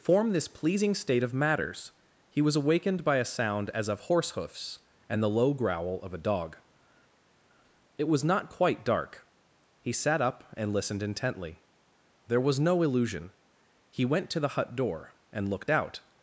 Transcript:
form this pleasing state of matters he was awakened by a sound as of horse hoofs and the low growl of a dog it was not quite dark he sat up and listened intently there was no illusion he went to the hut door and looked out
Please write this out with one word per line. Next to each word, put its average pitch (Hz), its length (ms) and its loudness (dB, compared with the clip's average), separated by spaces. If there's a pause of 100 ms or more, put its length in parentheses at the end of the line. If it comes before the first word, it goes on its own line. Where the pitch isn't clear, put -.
form 208 300 4
this 170 160 0
pleasing 202 480 0
state 123 260 0
of 123 100 -2
matters 131 600 -2 (360)
he - 140 -2
was 151 140 2
awakened 165 480 2
by 143 140 2
a 123 140 0
sound 104 380 -2
as 107 180 -4
of 104 120 -2
horse 170 320 0
hoofs - 480 -10 (280)
and 107 140 -2
the 107 80 2
low 117 240 4
growl 92 460 -2
of 92 120 -10
a 85 120 -10
dog 87 340 -2 (1400)
it 147 80 0
was 147 160 2
not 180 300 0
quite 160 340 0
dark 92 420 -2 (540)
he 123 100 -4
sat 151 300 0
up - 340 -2
and 107 160 -2
listened 101 300 -2
intently 101 600 -6 (680)
there 120 140 4
was 135 180 2
no 170 240 4
illusion 113 480 0 (580)
he 131 160 0
went 151 240 0
to - 100 -4
the 143 100 0
hut - 260 -4
door 98 380 -2 (180)
and 98 180 -2
looked 98 220 -2
out 143 320 0 (200)